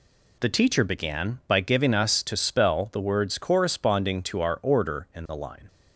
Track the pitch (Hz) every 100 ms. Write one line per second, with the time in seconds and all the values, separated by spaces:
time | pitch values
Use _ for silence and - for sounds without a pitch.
0 | _ _ _ _ 120 - 247 - 98 101
1 | 80 73 92 123 _ 98 95 123 135 104
2 | 110 - - - - - 101 80 104 104
3 | 98 101 101 - - 185 180 - 117 101
4 | 98 95 90 98 85 - 123 135 80 73
5 | - - 82 76 67 - - _ _